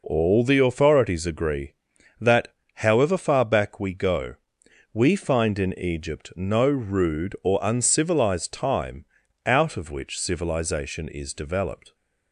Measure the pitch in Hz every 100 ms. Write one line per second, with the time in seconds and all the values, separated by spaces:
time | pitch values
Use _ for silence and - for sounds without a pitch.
0 | - 78 82 110 123 139 127 - 143 147
1 | 104 85 85 80 80 71 69 _ _ _
2 | _ _ 113 120 - _ _ - 110 113
3 | 151 190 - 139 113 107 104 - 98 90
4 | 95 82 64 - _ _ _ _ _ 107
5 | 131 196 - 127 113 101 92 - 90 82
6 | 80 73 - - 95 110 135 143 101 98
7 | 87 78 92 - 90 95 101 120 120 -
8 | 160 160 110 90 - - 135 110 65 67
9 | - _ _ _ - 131 160 - 76 71
10 | 65 - - 87 85 82 82 78 69 -
11 | 80 71 69 - 73 90 87 - - _
12 | _ _ _